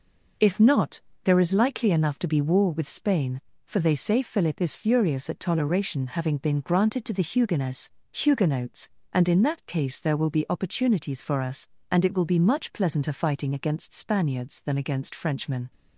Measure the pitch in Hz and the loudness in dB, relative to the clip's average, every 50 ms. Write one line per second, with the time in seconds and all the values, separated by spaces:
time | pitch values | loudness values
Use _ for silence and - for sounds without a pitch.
0 | _ _ _ _ _ _ _ _ 214 202 - - 214 254 294 233 156 - - - | _ _ _ _ _ _ _ _ 2 2 6 6 6 6 6 4 0 -2 -6 -16
1 | _ - - - _ 185 185 180 180 170 190 196 233 277 - - - 214 175 156 | _ -20 -20 -4 _ 2 4 4 4 2 2 2 2 2 0 0 0 2 2 2
2 | 156 151 143 _ - 156 160 147 143 151 175 196 202 185 151 160 151 - - - | 2 0 -2 _ -4 0 0 0 2 2 2 2 2 0 -2 -4 -4 -4 -6 -4
3 | _ 208 196 165 135 127 127 135 _ - - - _ _ - 202 156 165 151 - | _ 0 0 0 0 -2 -4 -6 _ -16 -20 -20 _ _ -4 0 2 2 2 2
4 | - - 208 254 254 - - 214 170 160 151 - 180 160 - - - 214 240 247 | 0 0 0 0 -2 -2 -2 0 0 0 0 -2 -2 -2 -2 -2 0 0 2 2
5 | 220 165 139 135 - - - _ - 175 170 160 147 147 170 196 196 - - 139 | 2 2 0 -2 -4 -6 -6 _ -2 -2 0 0 0 0 0 -2 -2 -2 -4 -4
6 | 131 127 - 170 156 160 147 139 - 151 147 147 139 - 175 185 214 220 - 254 | -4 -4 -4 -2 -2 0 -2 0 0 0 0 0 0 0 2 2 2 2 0 -2
7 | - - 196 190 170 - - 247 240 - 175 143 131 131 127 - - - - - | -6 -4 -2 -2 -2 0 0 0 0 2 0 -2 -2 -2 -2 -4 -6 -6 -10 -20
8 | _ _ - - - 294 285 - 202 160 139 127 123 120 _ - - - - - | _ _ -10 -2 2 2 2 4 2 2 2 0 -2 -6 _ -8 -8 -8 -10 -20
9 | - _ - 185 175 175 170 180 220 294 330 - _ - - 170 143 131 - - | -20 _ 0 2 2 4 4 4 4 2 0 -4 _ -6 -4 -2 -2 -2 -4 -2
10 | - 160 151 147 160 156 151 156 147 - 175 - - 185 - - 254 254 220 170 | 0 0 0 2 0 0 0 -2 0 0 -2 -4 -4 -6 -2 -2 2 2 2 0
11 | - 143 135 - - - 147 135 131 127 139 - - _ - - - _ 185 180 | 0 -4 -6 -6 -2 -2 -2 -2 -2 -4 -6 -8 -10 _ -16 -20 -8 _ 0 2
12 | 175 185 190 190 175 156 180 170 170 202 269 - - - - - 196 165 - 151 | 2 2 0 0 0 2 2 2 4 2 2 0 -4 -10 -4 -2 -2 0 0 -2
13 | 139 151 139 - - 156 143 - 147 135 139 139 - 156 151 151 - - - - | -2 -2 -4 -2 -2 -2 0 -2 -2 -4 -4 -2 -2 -2 -2 -2 -4 -4 -4 -6
14 | - - 214 202 170 143 131 127 123 123 - - _ 147 139 139 139 - 139 135 | -4 -2 -2 0 0 -2 -2 -4 -4 -6 -8 -6 _ -4 -4 -2 -2 -2 -4 -4
15 | 135 - - - - 165 135 131 - - 131 127 123 127 _ _ _ _ _ | -4 -6 -10 -6 -4 -4 -4 -4 -4 -6 -6 -6 -6 -10 _ _ _ _ _